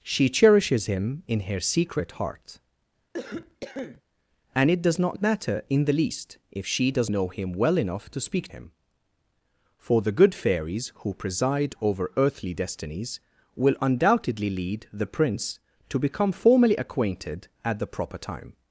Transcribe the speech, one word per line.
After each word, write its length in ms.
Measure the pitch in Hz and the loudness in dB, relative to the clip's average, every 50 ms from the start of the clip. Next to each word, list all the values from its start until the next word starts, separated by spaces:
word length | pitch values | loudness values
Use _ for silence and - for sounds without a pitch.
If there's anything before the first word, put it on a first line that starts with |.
| _ | _
She 260 | - - - 135 127 | -6 0 2 2 2
cherishes 580 | - - 226 220 208 202 - - 139 110 95 | 6 6 8 8 8 6 4 2 0 0 0
him 360 | - 98 92 98 117 135 160 - | -2 -2 -2 -2 -4 -4 -8 -4
in 140 | - 117 107 | -2 -2 -2
her 180 | 95 98 101 92 | -2 -2 -4 -4
secret 540 | - - - 170 175 170 - - 87 - - | -2 0 0 0 0 0 -2 -6 -6 -6 -6
heart, 460 | - 101 78 - - _ - - _ _ _ _ _ _ _ _ _ _ _ _ 330 - - - 339 - _ _ _ - - - 277 247 156 117 - _ _ _ _ _ _ _ _ _ _ _ | -6 -6 -6 -6 -12 _ -20 -20 _ _ _ _ _ _ _ _ _ _ _ _ -12 -10 -10 -12 -12 -12 _ _ _ -14 -12 -10 -12 -12 -12 -14 -20 _ _ _ _ _ _ _ _ _ _ _
and 160 | 135 135 151 | 2 4 4
it 120 | 180 180 | 2 4
does 160 | 170 175 160 180 | 2 0 2 2
not 240 | 180 180 - - | 0 -2 -2 0
matter 400 | 196 214 220 208 - - 101 - - _ | 0 0 0 0 -2 -4 -4 -4 -2 _
in 160 | 135 139 147 | 0 2 2
the 60 | 143 | 2
least 460 | 143 156 156 - - - - _ - _ _ _ | 2 2 0 0 -2 -8 -12 _ -20 _ _ _
if 160 | - 101 92 | -10 -8 -6
she 240 | - - - 127 131 | -4 -2 0 0 2
does 200 | 131 131 117 101 | 2 0 0 2
know 200 | 104 98 92 90 | 0 0 0 -2
him 240 | - - 98 92 | -4 -6 -6 -6
well 260 | 87 90 113 147 185 170 | -2 0 0 2 2 0
enough 320 | 117 90 87 107 - - | 0 -2 -4 -6 -8 -10
to 100 | - 139 | -8 -6
speak 280 | - - - 185 - | -6 -2 -4 -4 -4
him, 260 | - - - 60 - _ _ _ _ _ _ _ _ _ _ _ _ _ _ _ _ _ _ _ _ _ _ | -6 -16 -16 -18 -18 _ _ _ _ _ _ _ _ _ _ _ _ _ _ _ _ _ _ _ _ _ _
for 240 | - - 120 113 | -2 2 2 2
the 100 | 98 107 | 2 0
good 220 | 101 123 185 202 - | 6 6 6 6 6
fairies 580 | - - 110 92 82 78 80 90 113 123 - _ | 0 0 0 0 0 -2 -4 -6 -6 -8 -10 _
who 180 | - - 107 92 | -8 -8 -8 -6
preside 600 | _ - 98 90 - 127 131 143 143 147 - - _ | _ -6 -6 -2 0 0 0 0 -2 -2 -4 -4 _
over 320 | 110 107 98 95 90 - _ | -2 -2 0 0 -4 -4 _
earthly 360 | 127 135 143 - - - 90 | 0 0 0 0 -4 -8 -6
destinies 680 | 87 90 92 90 - - - 76 78 87 117 - - - _ _ _ _ _ _ _ | -4 -4 -4 -6 -6 -10 -10 -8 -8 -8 -8 -8 -10 -14 _ _ _ _ _ _ _
will 200 | - 127 139 - - | 2 2 2 2 2
undoubtedly 680 | 135 135 131 123 160 190 233 226 - - 113 104 104 104 | 0 0 2 4 4 2 2 2 0 -4 -4 -2 -2 -2
lead 360 | 95 92 90 90 101 107 - _ | -2 -2 -2 -4 -4 -6 -8 _
The 140 | - 104 107 | -6 -6 -6
Prince 520 | - - - 156 131 101 - - - - - _ _ _ _ _ _ | -6 0 0 0 0 0 -4 -6 -8 -10 -12 _ _ _ _ _ _
to 100 | - 127 | -4 -2
become 340 | 139 139 - - 202 196 | -2 -2 0 0 0 0
formally 440 | 175 - - 226 254 262 240 233 202 | 0 4 6 6 8 8 6 4 2
acquainted 720 | - - - - 135 113 101 92 - - 80 78 - - _ _ _ - | 0 -2 -6 -2 -2 -2 -2 -2 -4 -6 -8 -8 -8 -10 _ _ _ -4
at 140 | 117 110 104 | -4 -2 -2
the 80 | 107 | -4
proper 320 | - - - 90 - - 87 | -6 -4 -6 -6 -6 -6 -12
time. 360 | - - 87 65 - - - _ _ _ | -10 -10 -10 -10 -12 -16 -20 _ _ _